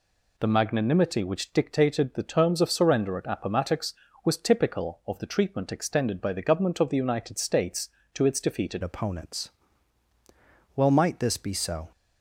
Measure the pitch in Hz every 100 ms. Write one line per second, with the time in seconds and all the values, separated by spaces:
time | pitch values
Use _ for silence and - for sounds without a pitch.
0 | _ _ _ _ 110 110 110 113 110 170
1 | 170 120 92 98 - - 147 - 151 -
2 | 131 - - - 170 170 165 - 170 127
3 | 98 92 - 104 98 113 143 160 - -
4 | _ _ - - - - 143 - 85 -
5 | - 98 104 - 196 104 90 101 - 151
6 | 127 92 98 92 92 160 185 165 151 139
7 | 127 117 - - - 151 92 - - _
8 | _ - 135 - - - 92 90 90 -
9 | 110 87 78 - - _ _ _ _ _
10 | _ _ _ _ _ _ _ - 139 143
11 | 175 - 120 - 101 95 - 82 90 _
12 | _ _